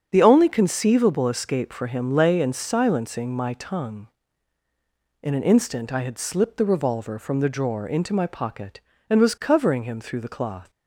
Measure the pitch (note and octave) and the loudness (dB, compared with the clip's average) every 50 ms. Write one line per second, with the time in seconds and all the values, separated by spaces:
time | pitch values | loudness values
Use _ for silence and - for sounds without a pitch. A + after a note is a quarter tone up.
0 | _ _ - F#3 F3 G#3+ B3+ D#4 E4+ E4 - A3+ G3+ E3 - - - G#3 A#3 B3 | _ _ 4 6 8 8 8 8 6 4 4 2 2 2 0 0 2 2 4 4
1 | A#3+ G#3+ C#3+ D#3 B2+ A#2+ A#2+ - - - C#3 B2+ A#2+ - - - C3 A#2+ B2 B2 | 2 2 2 2 -2 -2 -2 -4 -6 -4 -4 -4 -4 -6 -8 -8 -8 -6 -4 -4
2 | B2 B2+ C3+ D3+ D#3+ E3+ F3+ F3+ D3 B2+ B2+ - - - - A3+ B3+ B3 F3 A#2+ | -4 0 2 2 4 4 2 2 0 -2 -4 -6 -6 -4 -2 0 2 2 0 0
3 | A2+ - - A#2+ A#2+ B2 B2 B2+ B2 B2 B2 _ - - G3 F3+ C#3 A2+ G#2+ G#2 | -4 -6 -8 -8 -6 -6 -4 -4 -4 -6 -6 _ -10 -8 -6 -6 -6 -8 -10 -12
4 | G#2 _ _ _ _ _ _ _ _ _ _ _ _ _ _ _ _ _ _ _ | -14 _ _ _ _ _ _ _ _ _ _ _ _ _ _ _ _ _ _ _
5 | _ _ _ _ - D3 C#3 C3+ - F3 G#3+ A#3+ - - - B2 A#2 A#2 C3 B2+ | _ _ _ _ -6 -4 -4 0 2 4 4 4 4 0 -8 -8 -8 -6 -6 -4
6 | B2+ B2+ A#2 - - - - F3 A3 A3+ _ - A3 G3+ G3 D#3+ C3+ B2+ A#2 A2+ | -4 -6 -8 -8 -10 -6 -2 -2 -2 -2 _ -2 0 0 2 0 0 -2 -2 -2
7 | A2+ - G#2+ A2 - - C#3 C#3 C#3 C#3 C3 C3+ C3+ B2 A2+ G#2+ G#2 - C3+ D#3+ | -6 -8 -10 -10 -6 -4 -2 0 0 -2 -2 -2 -4 -2 -2 -4 -6 -4 -2 -4
8 | F3 - G#3 G3 F3 E3+ - - B2+ A2 - - G2+ G#2 _ - _ _ _ _ | -2 -2 -2 -2 -2 -4 -6 -8 -8 -8 -8 -10 -14 -14 _ -20 _ _ _ _
9 | _ _ A3 A3 A3+ A3+ - _ - - D4 D#4+ C#4 F#3 C#3 B2 A2+ A#2+ A#2 A2+ | _ _ 4 4 4 4 2 _ 0 2 2 4 4 2 0 0 -4 -6 -8 -8
10 | - - - B2 A2+ A#2+ - - B2+ A2 G2 F#2 F2+ _ _ _ _ | -8 -8 -8 -8 -8 -8 -6 -6 -6 -6 -6 -10 -14 _ _ _ _